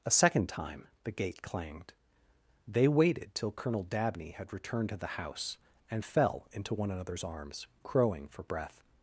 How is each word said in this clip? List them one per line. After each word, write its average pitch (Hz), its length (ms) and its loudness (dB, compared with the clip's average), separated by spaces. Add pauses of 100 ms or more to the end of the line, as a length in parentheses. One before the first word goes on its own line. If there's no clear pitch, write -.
A - 60 -4
second 135 400 6
time 78 380 -10 (160)
the 113 80 -6
gate 92 320 -4
clanged. 80 500 -8 (720)
They 120 200 6
waited 151 480 4
till 107 160 -2
Colonel 110 320 -2
Dabney 90 480 -2
had - 200 -10
returned 107 380 -2
to - 80 -4
the - 80 -6
house, - 540 -8 (320)
and 110 120 -2
fell - 520 2
into 104 200 -4
one 104 160 -2
another's 92 340 -6
arms, 78 440 -10 (160)
crowing 95 460 2
for - 140 -12
breath. 78 380 -6 (220)